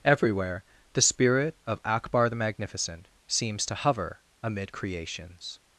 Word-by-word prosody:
Everywhere 100 -10 +3 0.3
the - - +1
spirit 130 +5 +6
of 110 -2 -3
Akbar 120 +2 +2
the 115 - -7
Magnificent 100 -5 -4 0.2
seems 110 -4 +1
to - - -3
hover - - 0 0.2
amid 105 -3 -5
creations. 90 -2 -8
105 Hz, 125 wpm, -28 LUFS, 95-120 Hz, 0.3 s, spirit